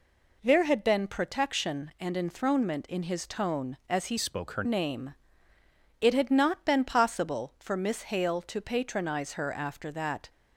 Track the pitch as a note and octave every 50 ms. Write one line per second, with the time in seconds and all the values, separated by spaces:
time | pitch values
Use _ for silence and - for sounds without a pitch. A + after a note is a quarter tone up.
0 | _ _ _ _ _ _ _ _ - A#3 C#4+ E4+ F4 D4 D4 G#3+ - A3+ G#3 G3+
1 | G3 G3 - - F3+ - - C4+ C#4 C4+ - - - F3 C#3+ C#3+ C#3+ D3+ _ _
2 | F3+ F3+ F3 F3+ F3+ E3+ - - C4 C4 C#4+ C#4 A#3 F#3 D3+ C#3+ - - - F#3
3 | F3 E3 F#3 F3 - - - - G#3 F3+ D#3+ C#3+ C3 B2+ C#3 _ _ - F3 F#3
4 | - - A#3 G#3+ - - - F#2 F2 - - - G3+ A#3+ A3+ G3 E3+ D3 C3+ A2+
5 | C3 C3+ C#3 _ _ _ _ _ _ _ _ _ _ _ _ _ _ _ _ _
6 | - A#3 A#3+ C4+ C#4 - C4+ C4+ C#4 D#4 F#4+ - _ - C#4+ C4+ B3+ - - B3+
7 | A3+ A3+ - - E3+ E3 C#3+ A2+ A#2+ C3+ _ _ - - G3+ F#3 F#3 G3+ A3+ -
8 | - - A3 F#3 F3+ F3 E3+ F3 E3+ - - G#3+ - - A#3+ B3 B3+ - - G#3
9 | F3+ D#3+ D3+ D3 C#3+ - - - D3 C#3+ - - D3 C#3+ - - - D3+ D3 D#3+
10 | D#3 D3+ C#3 - - - _ _ _ _ _